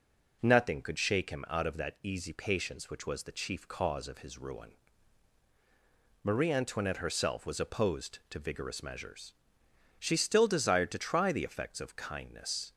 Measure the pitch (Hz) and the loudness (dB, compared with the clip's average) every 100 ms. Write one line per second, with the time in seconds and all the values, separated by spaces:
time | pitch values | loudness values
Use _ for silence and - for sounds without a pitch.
0 | _ _ _ _ 113 123 - 73 - 80 | _ _ _ _ 6 6 6 -4 -4 -2
1 | - 98 - 71 - 82 80 78 73 - | 2 2 0 -8 -4 0 0 -2 -6 -6
2 | 101 92 82 - - 92 - 67 - 78 | -6 -4 -6 -8 -2 0 -2 -8 -10 -8
3 | - 73 - - - 92 - - 90 71 | -6 -6 -8 -8 -6 -6 -8 0 0 0
4 | 69 - 71 65 67 60 55 - _ _ | -6 -12 -14 -10 -10 -10 -12 -20 _ _
5 | _ _ _ _ _ _ _ _ _ _ | _ _ _ _ _ _ _ _ _ _
6 | _ _ 101 107 165 135 123 - 98 90 | _ _ 0 2 4 2 0 0 0 0
7 | 82 - 85 58 - 76 82 - 104 71 | -2 2 0 0 -4 -2 -2 2 2 2
8 | - - _ 87 76 78 65 - 69 64 | -6 -14 _ -6 -6 -4 -6 -6 -8 -10
9 | - - - _ _ _ _ _ _ _ | -12 -14 -18 _ _ _ _ _ _ _
10 | - 165 - 208 226 175 110 90 87 - | -2 0 6 6 6 6 6 4 4 -2
11 | - 160 190 131 65 - 64 - 67 - | 0 2 2 0 -4 -6 -8 -8 -10 -8
12 | - 71 64 57 - - - | -8 -8 -10 -12 -6 -6 -6